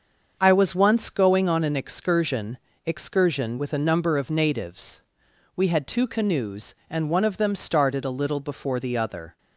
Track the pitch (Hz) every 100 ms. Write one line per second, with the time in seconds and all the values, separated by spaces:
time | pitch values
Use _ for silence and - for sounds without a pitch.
0 | _ _ _ _ 190 190 196 180 202 226
1 | - - 190 185 185 165 156 143 - -
2 | - 170 165 123 104 127 _ _ - 160
3 | - 190 180 143 113 123 143 143 156 165
4 | 165 147 131 156 156 131 87 87 - -
5 | _ _ _ _ _ - 185 165 139 -
6 | 247 - 208 156 107 101 - - _ 160
7 | 151 170 214 190 214 202 - 160 139 135
8 | 131 131 143 143 139 135 139 127 127 120
9 | 113 90 82 _ _